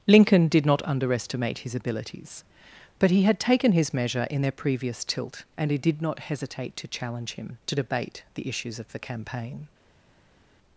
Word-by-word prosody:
Lincoln 200 Hz, -4 st, +9 dB
did 155 Hz, -1 st, +4 dB
not 145 Hz, -1 st, +4 dB
underestimate 125 Hz, -3 st, -2 dB
his 125 Hz, -1 st, -8 dB
abilities; 120 Hz, -3 st, -7 dB, 0.5 s
but 190 Hz, -2 st, +5 dB
he 195 Hz, +2 st, +6 dB
had 215 Hz, +3 st, +4 dB
taken 250 Hz, 0 st, +5 dB
his 160 Hz, -4 st, +2 dB
measure 120 Hz, -2 st, -1 dB
in 140 Hz, -2 st, 0 dB
their 135 Hz, -1 st, +1 dB
previous 130 Hz, -4 st, -3 dB
tilt, -, -, -5 dB
and 155 Hz, -2 st, -1 dB
he 145 Hz, -, +1 dB
did 160 Hz, +3 st, 0 dB
not 155 Hz, -1 st, -2 dB
hesitate 130 Hz, -3 st, -7 dB
to -, -, -8 dB
challenge 120 Hz, -2 st, -6 dB
him -, -, -12 dB
to -, -, -3 dB
debate 140 Hz, -6 st, -3 dB
the -, -, -7 dB
issues 115 Hz, -1 st, -5 dB
of -, -, -15 dB
the -, -, -9 dB
campaign. 125 Hz, +4 st, -9 dB
140 Hz, 175 wpm, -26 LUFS, 125-160 Hz, 0.5 s, Lincoln